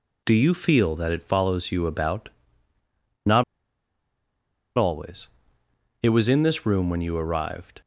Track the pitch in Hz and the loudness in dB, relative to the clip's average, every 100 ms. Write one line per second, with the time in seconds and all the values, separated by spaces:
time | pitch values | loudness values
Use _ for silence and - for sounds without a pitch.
0 | _ _ - 113 147 180 - 143 90 78 | _ _ 0 2 2 0 2 2 2 0
1 | 82 85 - 98 95 92 - 90 85 82 | -2 -4 -2 0 0 -2 -4 -2 -2 -2
2 | 78 101 - _ _ _ _ _ _ _ | -4 -4 -10 _ _ _ _ _ _ _
3 | _ _ 104 110 123 _ _ _ _ _ | _ _ 2 2 0 _ _ _ _ _
4 | _ _ _ _ _ _ _ 123 95 76 | _ _ _ _ _ _ _ -2 -2 -2
5 | 80 87 - _ _ _ _ _ _ _ | -10 -14 -18 _ _ _ _ _ _ _
6 | 117 113 110 139 160 156 110 98 90 87 | 2 2 2 2 2 -2 0 0 0 -2
7 | 85 85 80 80 78 82 - - | -4 -4 -4 -4 -4 -10 -16 -20